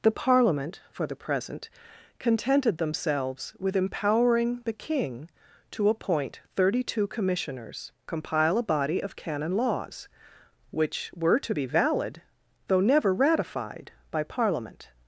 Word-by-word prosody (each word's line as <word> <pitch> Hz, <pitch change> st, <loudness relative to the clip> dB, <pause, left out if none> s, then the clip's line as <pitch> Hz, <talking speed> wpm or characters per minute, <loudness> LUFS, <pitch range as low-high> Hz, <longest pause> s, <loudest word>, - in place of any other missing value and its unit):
The 220 Hz, -, +7 dB
parliament, 215 Hz, -, +3 dB
for -, -, -4 dB
the -, -, -7 dB
present, -, -, -5 dB, 0.5 s
contented 235 Hz, -, +2 dB
themselves 145 Hz, -5 st, -2 dB
with 190 Hz, +1 st, -2 dB
empowering 235 Hz, +5 st, +2 dB
the 225 Hz, -1 st, -2 dB
king 165 Hz, -, -4 dB, 0.4 s
to 210 Hz, -2 st, +2 dB
appoint 175 Hz, -, -1 dB
thirty 195 Hz, +6 st, +3 dB
two 225 Hz, -4 st, -1 dB
commissioners 180 Hz, -, -4 dB
compile 160 Hz, +2 st, +1 dB
a 240 Hz, -, +2 dB
body 155 Hz, -4 st, 0 dB
of 200 Hz, -, -7 dB
canon 155 Hz, +2 st, -4 dB
laws, 245 Hz, +4 st, -2 dB, 0.6 s
which 155 Hz, -1 st, -2 dB
were 170 Hz, +8 st, +4 dB
to 220 Hz, -, -2 dB
be 145 Hz, -10 st, 0 dB
valid, 165 Hz, -, +1 dB, 0.5 s
though 190 Hz, -1 st, +4 dB
never 235 Hz, 0 st, +5 dB
ratified 290 Hz, +11 st, 0 dB, 0.2 s
by 155 Hz, -, 0 dB
parliament. 155 Hz, -, -3 dB
190 Hz, 125 wpm, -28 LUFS, 155-235 Hz, 0.6 s, The